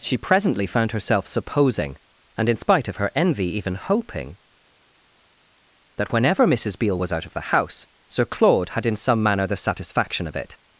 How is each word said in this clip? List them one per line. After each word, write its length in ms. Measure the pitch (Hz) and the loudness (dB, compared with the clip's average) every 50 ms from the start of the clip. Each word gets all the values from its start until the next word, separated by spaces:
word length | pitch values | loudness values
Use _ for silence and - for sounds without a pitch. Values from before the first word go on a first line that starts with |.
| - | -2
She 140 | - 127 | -2 -4
presently 480 | 120 - - 185 196 196 185 113 - 101 | -2 2 2 2 4 4 2 0 0 -2
found 280 | 95 - 120 113 107 - | 0 0 0 0 0 -2
herself 340 | 107 - - 117 98 - | -4 0 2 0 0 0
supposing, 680 | - - 117 - - - 147 143 135 113 - 78 69 67 - _ _ _ _ _ _ _ | 0 -2 -2 -4 -2 2 2 2 4 2 0 -4 -4 -8 -14 _ _ _ _ _ _ _
and 140 | - 110 113 | 0 0 0
in 80 | 117 | 0
spite 300 | 110 - - 196 160 123 | 0 2 2 2 2 2
of 80 | - 95 | -4 -4
her 160 | - 101 - _ | -2 -4 -2 _
envy 420 | 135 175 190 139 101 95 87 82 | 0 2 2 2 0 -2 -2 -2
even 200 | 104 - 95 92 | -4 -4 -4 -6
hoping, 640 | 95 - - 202 240 226 - - 76 65 67 90 - _ _ _ _ _ _ _ _ _ _ _ _ _ _ _ _ _ _ _ _ _ _ _ _ _ _ _ _ _ _ _ | -6 -2 -2 -2 -2 -2 -6 -8 -8 -8 -8 -14 -18 _ _ _ _ _ _ _ _ _ _ _ _ _ _ _ _ _ _ _ _ _ _ _ _ _ _ _ _ _ _ _
that 160 | - 104 - | -6 -4 -2
whenever 360 | - 113 120 147 190 - 262 190 | 0 2 2 2 4 4 4 4
Missus 260 | 135 113 - 107 92 | 4 2 0 -4 -2
Beale 240 | - 117 104 92 | 0 0 0 0
was 160 | 90 92 87 | 0 -2 -2
out 140 | 87 80 - | -2 -4 -6
of 80 | - - | -6 -10
the 180 | - - - | -10 -4 0
house 340 | - 147 90 - - - - _ _ _ _ _ | 0 0 0 -2 -4 -6 -6 _ _ _ _ _
Sir 160 | - - 120 | -2 -2 -2
Claude 460 | - - - 233 202 135 98 90 - | -2 2 4 4 4 6 4 0 -2
had 160 | - 117 110 | -4 -2 -2
in 100 | 117 107 | -2 -2
some 260 | - - - 120 113 | 0 0 2 2 2
manner 240 | 107 107 101 98 95 | 2 2 2 2 0
the 100 | 92 101 | 0 0
satisfaction 680 | - - - 90 - 98 - - 123 107 - - - 87 | 0 0 -2 -2 -2 -6 -2 0 0 0 0 -4 -6 -6
of 80 | 78 - | -4 -4
it. 220 | 71 - - - _ _ _ _ | -6 -8 -8 -14 _ _ _ _